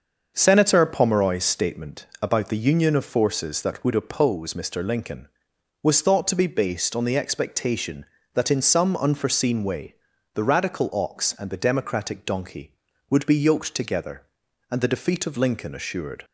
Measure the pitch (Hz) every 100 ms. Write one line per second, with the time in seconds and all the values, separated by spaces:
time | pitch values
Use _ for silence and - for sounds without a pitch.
0 | _ _ _ - - 196 202 185 160 -
1 | 117 107 95 90 - - 90 - 76 -
2 | - - 104 113 101 110 120 165 160 147
3 | - 123 107 - 80 73 - - 123 113
4 | - - 143 90 80 90 80 90 95 117
5 | - 64 65 _ _ _ _ _ 151 147
6 | - 190 - 180 180 - 95 90 - 117
7 | 120 135 - - 135 - 127 113 - 73
8 | - _ _ - - 139 - 170 185 180
9 | 143 143 131 - 127 117 98 85 - _
10 | _ _ _ - 107 156 185 - 123 104
11 | 90 - - - 98 92 123 135 - 113
12 | - 101 - 95 90 - 69 _ _ _
13 | _ 143 - 147 147 156 - - 123 90
14 | 78 69 _ _ _ _ _ 123 120 123
15 | - 180 165 139 131 117 82 67 - 92
16 | 73 65 -